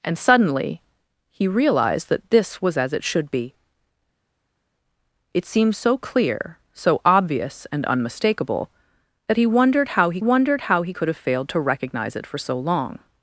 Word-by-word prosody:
And 165 Hz, +2 st, -3 dB
suddenly 215 Hz, -, +3 dB, 0.5 s
he 195 Hz, -, -2 dB
realized 245 Hz, +10 st, +1 dB
that -, -, -2 dB
this 225 Hz, -4 st, +2 dB
was 180 Hz, -4 st, -1 dB
as 130 Hz, 0 st, -1 dB
it -, -, -3 dB
should 155 Hz, -4 st, -2 dB
be. 125 Hz, 0 st, -5 dB, 1.8 s
It 180 Hz, 0 st, -1 dB
seemed 220 Hz, -1 st, +2 dB
so 240 Hz, +5 st, +1 dB
clear, 255 Hz, -1 st, -2 dB
so -, -, +1 dB
obvious 175 Hz, -7 st, +2 dB
and 145 Hz, -1 st, -3 dB
unmistakable 130 Hz, -, -2 dB, 0.6 s
that 220 Hz, -, +1 dB
he 235 Hz, -, +4 dB
wondered 260 Hz, +4 st, +4 dB
how 180 Hz, -3 st, +3 dB
he 180 Hz, +2 st, -6 dB
wondered 260 Hz, +6 st, +2 dB
how 180 Hz, -4 st, +2 dB
he 185 Hz, +2 st, -7 dB
could 165 Hz, -2 st, -4 dB
have 160 Hz, -, -2 dB
failed 130 Hz, -1 st, -3 dB
to 170 Hz, -, -1 dB
recognize 130 Hz, -5 st, -3 dB
it -, -, -8 dB
for 145 Hz, -, -9 dB
so 130 Hz, -3 st, -4 dB
long. 170 Hz, +6 st, -3 dB
180 Hz, 165 wpm, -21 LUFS, 140-230 Hz, 1.8 s, he